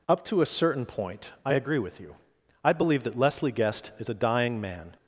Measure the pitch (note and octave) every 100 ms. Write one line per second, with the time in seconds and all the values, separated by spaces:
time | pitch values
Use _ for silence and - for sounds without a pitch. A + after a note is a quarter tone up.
0 | - F3+ - G3 D3 - E3 C3+ A#2 -
1 | F#2 F#2+ - - C3+ C#3 B2 D3+ F#2 -
2 | E2 - _ _ _ _ D3 E3 F3 C#3+
3 | A2+ A#2+ C3+ - D3 A#2 G#2+ - - -
4 | A2+ G#2 A#2 A#2+ A#2+ A#2 G2+ F2+ E2+ -